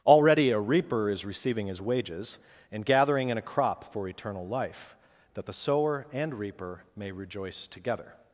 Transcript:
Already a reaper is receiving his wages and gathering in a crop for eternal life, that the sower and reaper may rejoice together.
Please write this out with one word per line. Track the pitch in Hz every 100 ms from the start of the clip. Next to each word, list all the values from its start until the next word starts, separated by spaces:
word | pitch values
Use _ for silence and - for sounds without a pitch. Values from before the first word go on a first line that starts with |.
Already | - 151 151 151 135
a | 107
reaper | 104 165 175 117 104
is | 98
receiving | 98 98 131 113 101
his | 92
wages | 101 127 117 85 110 - - - _
and | 107
gathering | 104 135 139 139 127
in | 113
a |
crop | - - 123 90 -
for | 110 95
eternal | 90 110 98 90
life, | 127 98 - - - _ _ _
that | - -
the |
sower | - - 143 151 143 -
and | - 156
reaper | 120 101 92 90 87 _ -
may | 98
rejoice | 95 92 101 95 - -
together. | - 120 104 - - _